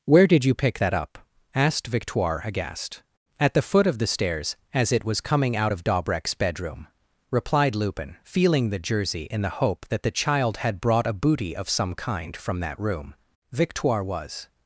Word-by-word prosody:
"Where 165 +7 +10
did 170 -8 +6
you 130 -1 +4
pick 130 -5 0
that - - +1
up?" - - -3 0.3
asked 140 -2 +2
Victoire, 115 -3 -2
aghast. - - -6 0.3
"At 145 -1 +3
the 155 - +4
foot 200 0 +4
of 175 - +1
the 115 - 0
stairs, 85 -7 -1 0.2
as - - +2
it - - +3
was 110 -2 -1
coming 135 -3 +1
out 110 0 +1
of 95 -4 -4
Daubrecq's 90 -2 0
bedroom," - - -4 0.4
replied 140 +2 +2
Lupin, 105 -2 -4
feeling 165 -10 +2
the 100 -1 -3
jersey 95 -3 -2
in 110 - -3
the 95 -4 -3
hope - - -1
that - - -3
the - - 0
child 135 -7 +1
had 110 -7 -3
brought 115 0 +3
a 115 - -1
booty 105 - 0
of 100 -1 -6
some 90 -2 0
kind - - -6
from 90 - -5
that 80 -4 -5
room. 100 -9 -5 0.4
Victoire 120 -8 0
was 95 -1 -7
115 Hz, 190 wpm, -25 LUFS, 100-140 Hz, 0.4 s, Where